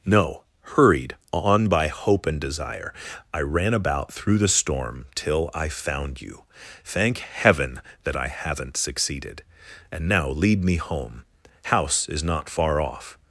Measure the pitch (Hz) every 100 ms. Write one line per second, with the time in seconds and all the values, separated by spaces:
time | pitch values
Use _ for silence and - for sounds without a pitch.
0 | - 104 73 71 _ _ - - 131 71
1 | 64 - _ 85 101 104 107 82 78 -
2 | - 101 - 76 71 76 60 101 - -
3 | - - _ 78 71 82 101 117 87 71
4 | - - - 104 101 - - 67 62 64
5 | 62 - - 78 82 80 78 - - 69
6 | 71 67 50 - _ - - - - 90
7 | 110 120 - - 110 78 65 62 - -
8 | - 67 67 - 80 73 64 - - -
9 | - 69 - - - _ - - - 80
10 | 82 98 71 71 101 101 90 85 - 78
11 | 58 58 - _ _ _ - 113 73 -
12 | - 76 82 82 - - 80 76 71 60
13 | - - _